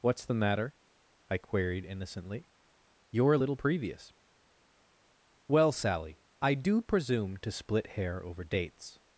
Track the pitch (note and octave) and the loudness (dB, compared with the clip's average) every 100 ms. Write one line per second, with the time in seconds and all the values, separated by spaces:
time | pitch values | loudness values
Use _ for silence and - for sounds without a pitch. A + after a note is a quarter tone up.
0 | A#2+ B2 - A#2 G#2 G2+ A#2+ _ _ _ | 2 0 -2 2 2 2 -2 _ _ _
1 | _ _ _ F#2+ - G#2 F2+ F2+ F2 F#2+ | _ _ _ -6 0 0 0 -2 -6 -10
2 | F#2 G2+ F2+ G2+ - _ _ _ _ _ | -10 -10 -10 -10 -12 _ _ _ _ _
3 | _ A2 C3+ D3 C3 C#3 C#3 F3 G2+ - | _ 2 4 4 2 0 0 0 -4 -8
4 | - _ _ _ _ _ _ _ _ _ | -18 _ _ _ _ _ _ _ _ _
5 | _ _ _ _ - D3+ D#3+ C3+ A2 F2 | _ _ _ _ 2 6 6 4 0 0
6 | D#2 - _ _ C#3 C#3+ D#3 A3 - G3+ | -4 -14 _ _ 0 2 2 2 2 -2
7 | B2+ A#2+ G2 F#2+ A2 - - G#2+ - - | 2 0 0 -4 -8 -8 -2 -2 0 -4
8 | F#2 F2+ F2+ F2 F2 G2 E2+ _ - - | -4 -4 -8 -10 -4 -4 -4 _ -20 -20
9 | _ | _